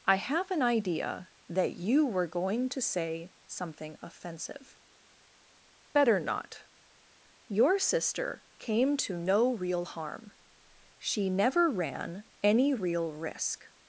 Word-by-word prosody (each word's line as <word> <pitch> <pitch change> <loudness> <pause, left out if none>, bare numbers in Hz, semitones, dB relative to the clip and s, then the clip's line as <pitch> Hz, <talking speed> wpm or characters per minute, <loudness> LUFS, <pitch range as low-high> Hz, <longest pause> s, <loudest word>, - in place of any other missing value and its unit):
I 195 - +7
have 325 - -2
an 345 -6 +1
idea 205 -7 0 0.2
that 180 +2 0
you 250 - +3
were 185 -9 0
going 190 +9 -1
to 265 - -4
say 165 -2 -2
something 155 -3 -8
offensive. 175 - -11 1.1
Better 260 -9 +6
not. - - -5 0.8
Your 235 - +4
sister - - 0
came 255 +6 +2
to 190 -9 -1
no 205 +9 +3
real 180 -3 -2
harm. 170 +6 -9 0.6
She 200 -3 -1
never 260 - +4
ran 185 0 -4 0.2
any 240 +7 +5
real 170 - -1
risk." 160 +1 -4
200 Hz, 115 wpm, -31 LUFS, 175-255 Hz, 1.1 s, I